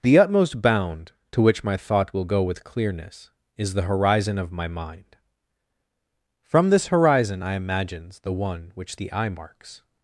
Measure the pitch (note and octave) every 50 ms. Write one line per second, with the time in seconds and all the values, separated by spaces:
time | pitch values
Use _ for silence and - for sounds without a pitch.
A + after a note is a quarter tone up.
0 | - B2 C#3 F3 G3+ F3+ G3+ G3+ F#3 D#3 - A#2 G#2 A#2+ A2+ G#2 F#2 E2+ D#2+ D#2+
1 | D#2+ - _ _ _ _ - A#2 A2 A2 A2 - - G#2 G2 F#2 - - A2 G2+
2 | G2 - - G2 F#2 F2 G2+ G2 F#2+ F2+ F2 - _ - - B2 A2 G#2 F#2 E2
3 | E2 F#2+ - - - _ _ _ _ _ _ - G#2+ F#2+ F#2 G2 F2+ F2+ G2+ F#2+
4 | G2 G2 G#2 G#2+ G2+ G#2+ G2+ G2 F#2 E2+ F2 F2 E2+ E2+ E2+ E2 D#2+ D#2+ D#2+ F2
5 | G2 _ _ _ _ _ _ _ _ _ _ _ _ _ _ _ _ _ _ _
6 | _ _ _ _ _ _ _ _ _ _ - D#3+ F3+ F#3+ G3 F#3+ - - F#3 E3+
7 | E3 D#3 C#3 C3 A#2 G2+ G2 F#2 F2+ F#2 G2 F#2+ F#2 F#2 F#2 F#2+ F#2+ F2 F2+ E2
8 | E2 F2+ F#2 - _ G2 F#2 F#2 G2+ G2 F2 E2+ E2+ F2 - F#2+ F2+ - - -
9 | G2+ - - G2+ A2 A2 F#2 D#2+ D#2+ - _ _ - - - - _ _ _ _